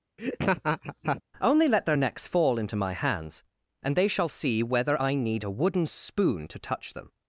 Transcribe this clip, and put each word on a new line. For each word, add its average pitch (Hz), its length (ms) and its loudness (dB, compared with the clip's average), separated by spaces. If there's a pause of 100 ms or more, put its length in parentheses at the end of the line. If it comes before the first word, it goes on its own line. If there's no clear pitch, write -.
(1400)
Only 311 260 4
let 226 180 2
their 156 120 2
necks - 320 -2
fall 143 320 2
into 107 160 -2
my 95 180 0
hands, 87 480 -4 (400)
and 139 140 -2
they 190 140 2
shall 175 200 0
see 117 340 0
whether 127 380 0
I 135 140 0
need 113 300 0
a 101 80 -2
wooden 165 340 0
spoon 120 640 0
to - 120 -14
touch - 340 -8
them. - 180 -12 (160)